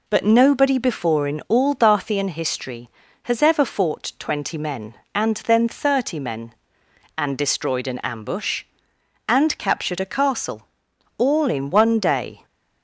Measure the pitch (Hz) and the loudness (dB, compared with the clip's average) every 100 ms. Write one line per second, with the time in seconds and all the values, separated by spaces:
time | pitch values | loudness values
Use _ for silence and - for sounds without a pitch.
0 | _ 208 214 226 269 269 269 262 254 - | _ 0 4 6 6 4 2 2 0 0
1 | 170 151 143 147 - 233 277 277 220 208 | 0 2 0 -4 0 2 2 4 4 4
2 | - 202 196 156 160 - - 120 120 _ | 0 -4 -2 -4 -6 -6 -8 -12 -14 _
3 | _ _ - 240 302 311 277 - 170 - | _ _ -6 2 2 4 0 0 -2 -2
4 | - _ - 147 143 156 151 127 107 - | -10 _ -6 -4 -4 -6 -6 -6 -10 -16
5 | _ 202 226 214 - 226 233 - 294 269 | _ -2 0 -2 2 2 2 0 0 0
6 | - 156 131 113 117 _ _ _ _ _ | -2 -6 -6 -8 -10 _ _ _ _ _
7 | _ - 143 135 143 - 147 127 127 123 | _ -4 -4 -2 -2 -2 -2 -2 -4 -6
8 | 123 113 107 185 - - - _ _ _ | -6 -6 -6 -6 -4 -8 -10 _ _ _
9 | _ _ - 254 311 - 202 - - 180 | _ _ 0 2 2 0 -2 -2 -4 -4
10 | 190 - 277 240 - 107 _ _ _ _ | -4 0 0 -2 -6 -10 _ _ _ _
11 | _ - 262 302 285 143 139 190 226 226 | _ 0 2 2 2 0 2 2 4 2
12 | 190 135 113 107 _ _ _ _ | 2 0 -4 -12 _ _ _ _